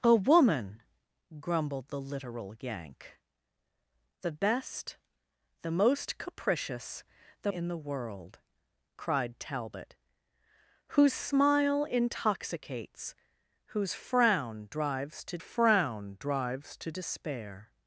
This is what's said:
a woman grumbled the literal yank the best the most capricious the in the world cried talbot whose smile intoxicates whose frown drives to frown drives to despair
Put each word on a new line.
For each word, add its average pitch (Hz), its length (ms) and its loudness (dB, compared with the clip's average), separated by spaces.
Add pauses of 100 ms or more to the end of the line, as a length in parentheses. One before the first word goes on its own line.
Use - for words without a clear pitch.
a 233 120 8
woman 185 640 4 (580)
grumbled 143 500 -2
the 143 120 -4
literal 123 580 -8
yank 87 600 -8 (1000)
the 170 100 -4
best - 680 -4 (640)
the 165 80 -4
most 208 480 2
capricious - 880 -6 (400)
the 202 80 0
in 175 220 -2
the 175 80 -4
world 120 640 -6 (580)
cried 127 420 -2
talbot 113 560 -8 (920)
whose 285 240 6
smile 285 720 2
intoxicates - 1300 -4 (520)
whose 202 260 -2
frown 139 760 2
drives 147 560 -4
to - 120 -8
frown 139 800 2
drives 135 600 -4
to - 120 -6
despair 113 840 -8 (140)